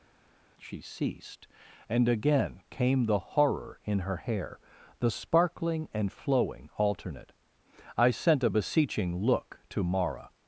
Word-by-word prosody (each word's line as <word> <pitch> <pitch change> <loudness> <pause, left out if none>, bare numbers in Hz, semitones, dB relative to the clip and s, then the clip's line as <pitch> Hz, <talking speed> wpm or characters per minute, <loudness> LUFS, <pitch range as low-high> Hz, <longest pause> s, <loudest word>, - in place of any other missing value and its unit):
She - - -11
ceased, - - -7 0.4
and 120 +2 +3
again 130 +5 +2
came 130 -1 +2
the 105 -2 +2
horror 145 +10 0
in 105 -1 0
her 95 0 -3
hair, 105 -1 -5 0.4
the 120 -1 +3
sparkling 165 +1 +1
and 105 -3 -1
flowing 80 - -1
alternate. 105 -2 -2 0.6
I 120 +1 +5
sent 150 +1 +3
a 120 - +5
beseeching 110 - +1
look 115 +8 0
to - - -2
Mara. 90 +1 -2
120 Hz, 125 wpm, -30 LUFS, 100-140 Hz, 0.6 s, I